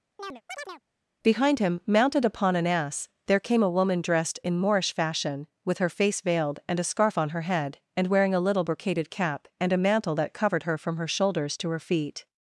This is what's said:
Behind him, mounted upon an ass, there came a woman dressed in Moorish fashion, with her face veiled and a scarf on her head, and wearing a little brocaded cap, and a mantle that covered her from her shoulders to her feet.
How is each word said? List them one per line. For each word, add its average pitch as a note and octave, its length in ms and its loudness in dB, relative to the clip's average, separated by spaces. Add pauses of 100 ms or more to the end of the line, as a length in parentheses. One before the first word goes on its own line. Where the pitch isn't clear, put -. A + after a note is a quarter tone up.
(1200)
Behind B3+ 360 4
him, F3 260 0
mounted B3 400 2
upon F#3+ 300 0
an E3+ 100 2
ass, E3 420 -2 (200)
there G3 120 4
came A#3 220 2
a F#3+ 80 4
woman F3+ 320 2
dressed E3 420 0
in F3 140 0
Moorish F#3+ 340 0
fashion, D#3 540 -4 (180)
with F3+ 140 0
her F3 120 0
face G3+ 300 0
veiled D#3+ 380 0 (100)
and F3 120 0
a F3 40 -2
scarf G#3+ 320 0
on D#3 140 0
her E3 120 -4
head, D#3 360 -2 (180)
and F#3 120 0
wearing G3 260 2
a F3+ 60 2
little F#3+ 240 2
brocaded E3 480 -2
cap, D#3 400 -4 (100)
and F#3 140 2
a F#3 40 2
mantle F#3+ 380 0
that D3+ 180 -2
covered F#3+ 300 0
her E3 140 -2
from E3 180 -6
her D#3+ 140 -6
shoulders D#3+ 480 -2
to E3 140 -4
her D#3+ 80 -4
feet. D#3 460 -4 (180)